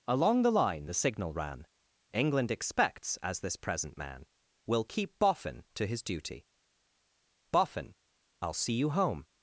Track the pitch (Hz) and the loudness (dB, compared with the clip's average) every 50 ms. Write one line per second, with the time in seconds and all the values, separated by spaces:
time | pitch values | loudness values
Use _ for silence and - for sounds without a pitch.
0 | _ - 123 131 156 208 240 254 240 240 220 208 135 101 87 76 73 78 87 - | _ 2 2 4 6 6 6 6 4 6 6 6 4 4 2 -2 -6 -4 -4 0
1 | - 139 107 - 95 82 73 80 78 73 69 64 - _ _ _ _ _ _ _ | 0 0 0 0 -4 -2 -2 -4 -4 -4 -6 -10 -12 _ _ _ _ _ _ _
2 | _ _ - 110 135 156 139 135 123 107 113 - - - - - 208 - - - | _ _ -2 0 2 2 2 2 0 0 -2 -4 -4 -4 2 2 2 2 0 -8
3 | - - - - - 92 92 - - 90 - - - - 87 80 78 76 76 - | -10 -10 -8 -6 -4 -6 -4 -4 -4 -6 -6 -4 -4 -4 -4 -4 -4 -8 -8 -8
4 | 73 69 65 67 71 _ _ _ _ _ _ _ _ - 117 117 110 - - 220 | -10 -10 -10 -12 -16 _ _ _ _ _ _ _ _ 0 0 0 0 -2 -4 -4
5 | 202 - _ _ 208 196 180 - - 82 62 - - _ _ - 107 98 117 117 | -4 -4 _ _ 2 2 2 2 -6 -8 -8 -8 -16 _ _ -4 -2 -2 -2 -6
6 | - - 92 78 - - 64 - - _ _ _ _ _ _ _ _ _ _ _ | -4 -4 -6 -4 -6 -10 -12 -12 -16 _ _ _ _ _ _ _ _ _ _ _
7 | _ _ _ _ _ _ _ _ _ _ - 170 190 - - - - - - _ | _ _ _ _ _ _ _ _ _ _ 2 2 2 2 -4 -8 -8 -8 -16 _
8 | _ _ _ _ _ _ _ _ 90 82 80 - - - 117 120 139 151 143 190 | _ _ _ _ _ _ _ _ -6 -4 -4 -4 -2 0 0 2 2 0 2 2
9 | 190 151 92 73 73 _ _ _ | 0 0 0 -4 -8 _ _ _